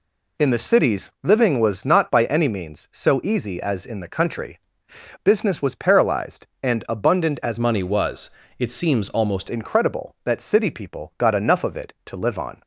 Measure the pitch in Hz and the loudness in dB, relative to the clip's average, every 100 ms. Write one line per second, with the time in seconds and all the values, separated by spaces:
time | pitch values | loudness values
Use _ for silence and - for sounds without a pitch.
0 | _ _ _ _ 143 117 - 233 147 101 | _ _ _ _ 2 2 2 4 4 0
1 | - _ 139 214 214 127 110 92 131 180 | -6 _ 2 4 4 4 2 0 2 2
2 | - 127 117 160 147 101 80 76 - - | 4 2 2 2 0 -2 -8 -14 -18 -2
3 | 165 135 180 220 104 87 98 98 - 104 | 0 2 0 -2 -2 -6 -4 -4 -6 -10
4 | 87 - 170 - 64 - _ _ _ - | -8 -4 -2 -4 -10 -14 _ _ _ -20
5 | - - - 214 214 170 135 - - 196 | -20 -2 0 2 0 0 -2 0 4 4
6 | 107 67 50 - - _ 131 117 - 113 | 4 0 -4 -14 -20 _ -2 -2 -2 0
7 | 147 185 160 143 123 113 117 110 92 101 | 2 2 0 -2 -4 -2 0 0 0 0
8 | 80 65 - - _ _ 120 - 170 127 | 0 -4 -12 -14 _ _ -2 0 2 0
9 | 98 113 107 95 - 117 - 220 185 - | 0 0 0 -2 -4 -8 0 0 0 -4
10 | - _ - 117 - 220 175 - 98 76 | -10 _ -4 -4 0 0 0 -6 -12 -10
11 | 78 _ 117 101 110 175 104 85 69 _ | -12 _ 0 2 2 2 0 -6 -12 _
12 | - 95 113 104 64 50 | -14 -4 -4 -4 -10 -12